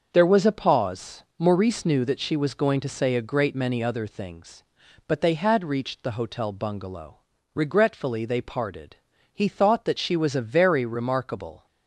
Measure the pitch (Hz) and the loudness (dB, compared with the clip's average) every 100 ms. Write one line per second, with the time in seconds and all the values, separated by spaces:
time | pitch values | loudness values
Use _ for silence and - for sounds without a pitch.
0 | _ 175 175 196 202 - 185 139 98 95 | _ 4 6 6 4 2 2 2 2 -6
1 | - - _ _ 170 175 226 - 175 139 | -14 -20 _ _ 4 4 2 0 0 0
2 | 123 123 - 156 143 - 139 139 135 - | 0 -4 -2 -2 -2 0 0 0 -4 -2
3 | 135 123 113 143 143 131 127 120 117 117 | 0 0 -2 0 0 0 -2 -2 -2 -4
4 | 107 - 95 82 - - _ _ _ _ | -8 -8 -12 -12 -20 -20 _ _ _ _
5 | - 156 170 160 208 226 170 139 123 - | -4 0 0 2 2 2 0 -4 -4 -8
6 | 131 110 117 - 107 98 107 104 95 90 | -8 -6 -6 -4 -6 -4 -8 -6 -10 -12
7 | 76 _ _ _ _ - 151 180 220 - | -16 _ _ _ _ -6 0 2 2 0
8 | 139 113 113 123 - 131 107 82 73 - | -6 -4 -2 -4 -4 -6 -6 -8 -18 -20
9 | _ _ _ - 202 - 202 226 - 143 | _ _ _ -2 -2 2 2 2 0 -4
10 | - 170 156 131 110 147 185 151 120 120 | -2 0 0 -2 0 2 4 2 -2 -4
11 | 120 131 - 107 85 78 _ _ | -2 -2 -4 -10 -10 -14 _ _